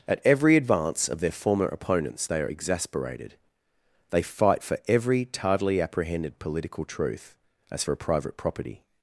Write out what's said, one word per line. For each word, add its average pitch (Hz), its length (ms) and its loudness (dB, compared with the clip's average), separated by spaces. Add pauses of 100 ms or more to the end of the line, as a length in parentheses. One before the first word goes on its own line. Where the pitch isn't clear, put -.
At - 180 0
every 143 300 6
advance 101 540 2
of 80 100 -4
their 82 120 0
former 101 360 0
opponents, 78 600 -2
they 80 160 -2
are 73 80 -2
exasperated. 69 880 -6 (760)
They 87 120 4
fight - 400 2
for - 240 -4
every 123 380 2
tardily 98 560 0
apprehended 82 580 -4
political 80 460 -6
truth - 500 -6 (360)
as - 120 -6
for - 120 -2
a 71 40 0
private - 400 -2
property. 60 480 -6 (180)